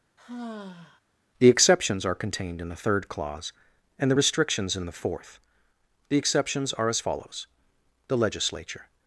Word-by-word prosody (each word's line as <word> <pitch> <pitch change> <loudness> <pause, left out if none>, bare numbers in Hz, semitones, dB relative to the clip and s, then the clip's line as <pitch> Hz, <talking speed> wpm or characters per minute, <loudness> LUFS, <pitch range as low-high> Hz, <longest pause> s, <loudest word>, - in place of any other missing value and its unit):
The 125 - +9
exceptions 125 - +5
are 90 -1 -1
contained 90 -5 -7
in 85 - -9
the 85 - -12
third 100 +1 -2
clause, 75 +3 -9 0.5
and 135 - +1
the 135 - +3
restrictions 135 - +1
in 90 - -7
the 85 - -11
fourth. - - -9 0.7
The 145 - +2
exceptions 140 -1 0
are 110 0 -2
as 115 -1 0
follows: - - -7 0.6
"The - - -1
Legislature - - -3
105 Hz, 140 wpm, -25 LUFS, 90-135 Hz, 0.7 s, The